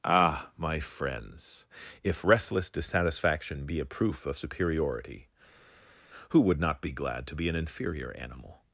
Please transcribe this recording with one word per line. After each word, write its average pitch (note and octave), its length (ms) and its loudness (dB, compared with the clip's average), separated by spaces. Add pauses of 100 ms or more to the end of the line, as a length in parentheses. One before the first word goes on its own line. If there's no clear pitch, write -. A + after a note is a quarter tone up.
"Ah, E2 540 4
my D#2+ 220 -2
friends, - 880 -8 (340)
if F2 240 -2
restless G2 460 6
dissatisfaction D2+ 960 0
be D#2+ 120 -2
a C#2+ 60 -4
proof - 400 -2
of C2+ 140 -4
superiority, D2 880 -4 (1040)
who D#3+ 100 8
would F2 200 4
not D#2+ 200 0
be D#2 120 -4
glad B1+ 340 -4
to - 80 -10
be E2 160 0
an E2 60 -2
inferior E2 600 -6
animal? A#1+ 440 -14 (120)